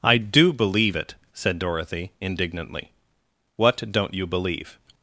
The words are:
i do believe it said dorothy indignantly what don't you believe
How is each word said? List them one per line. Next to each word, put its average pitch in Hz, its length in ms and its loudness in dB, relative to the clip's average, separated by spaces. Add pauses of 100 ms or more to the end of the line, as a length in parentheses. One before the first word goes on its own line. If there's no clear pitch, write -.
i 117 140 6
do 131 340 4
believe 107 460 0
it - 200 -6 (180)
said 90 260 -2
dorothy 85 640 -4
indignantly 87 680 -6 (680)
what 117 340 4
don't 98 240 0
you 95 120 -4
believe 90 520 -4 (240)